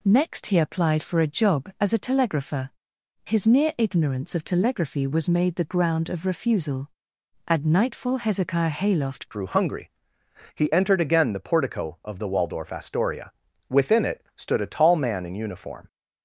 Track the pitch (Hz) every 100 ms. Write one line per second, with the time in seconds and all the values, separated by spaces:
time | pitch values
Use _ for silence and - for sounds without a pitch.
0 | 196 233 330 - - 185 151 - 165 156
1 | - 165 156 - 214 147 160 _ 196 220
2 | - 269 233 143 - 143 135 _ _ _
3 | _ _ - 220 220 254 302 - 226 170
4 | 151 131 - 165 - 175 220 262 156 143
5 | 135 156 156 175 180 170 165 175 170 160
6 | 165 165 185 180 240 220 151 135 139 _
7 | _ _ _ _ - 165 156 170 247 -
8 | 247 254 220 196 175 170 165 147 202 175
9 | 135 135 - 104 95 202 175 82 - _
10 | _ _ _ - - - 151 170 190 190
11 | 147 165 139 95 - 165 135 107 80 -
12 | - 95 104 95 87 82 80 85 - 127
13 | 104 76 - _ _ _ _ 131 135 233
14 | 110 - _ - - 123 101 - 160 170
15 | 131 98 87 95 110 92 - 62 - _
16 | _ _